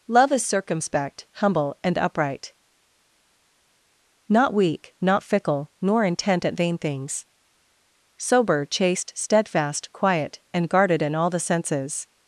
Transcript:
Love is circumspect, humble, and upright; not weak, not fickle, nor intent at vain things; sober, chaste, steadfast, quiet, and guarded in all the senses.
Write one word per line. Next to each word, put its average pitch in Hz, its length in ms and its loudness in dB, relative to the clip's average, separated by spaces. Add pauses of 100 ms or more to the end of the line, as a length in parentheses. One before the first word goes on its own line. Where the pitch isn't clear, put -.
Love 254 240 6
is 254 140 0
circumspect, 160 880 -4
humble, 165 500 0
and 175 140 0
upright; 156 560 -4 (1700)
not 220 260 4
weak, 185 460 0
not 190 220 2
fickle, 151 480 -2 (100)
nor 214 240 2
intent 180 400 0
at 165 100 -2
vain 170 240 -2
things; 139 480 -8 (920)
sober, 185 460 0
chaste, - 520 -2
steadfast, 165 760 -2
quiet, 165 480 -2 (120)
and 170 160 -2
guarded 185 340 2
in 147 120 -2
all 165 160 0
the 175 100 -4
senses. 156 680 -4 (220)